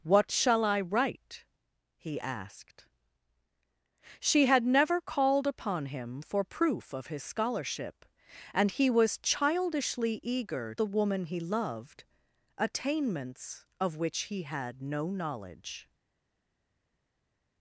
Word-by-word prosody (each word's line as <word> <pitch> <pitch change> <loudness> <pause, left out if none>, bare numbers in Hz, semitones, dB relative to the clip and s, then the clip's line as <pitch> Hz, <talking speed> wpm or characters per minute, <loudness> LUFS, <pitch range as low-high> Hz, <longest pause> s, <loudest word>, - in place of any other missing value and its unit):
"What 200 +5 +5
shall 230 -3 +4
I 205 -1 +2
write?" 215 +8 -2 0.5
he 155 -3 -6
asked. 110 -7 -9 1.3
She 290 -3 +6
had 260 -2 +7
never 290 +7 +5
called 275 -4 +2
upon 195 - -2
him 130 -1 -8
for 200 +6 -1
proof 285 - -1
of 130 -1 -7
his 150 -4 -7
scholarship, 225 +2 -4 0.5
and 200 0 +3
he 270 +6 +3
was 230 -3 +4
childishly 285 -8 +1
eager 210 - -4
the 220 - 0
woman 200 -2 0
he 175 +2 -5
loved 165 - -5 0.5
attainments 220 - -3
of 185 -4 -1
which 165 -1 -1
he 200 -3 -6
had 135 -4 -7
no 150 +4 -4
knowledge. 145 - -7
200 Hz, 110 wpm, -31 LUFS, -, 1.3 s, had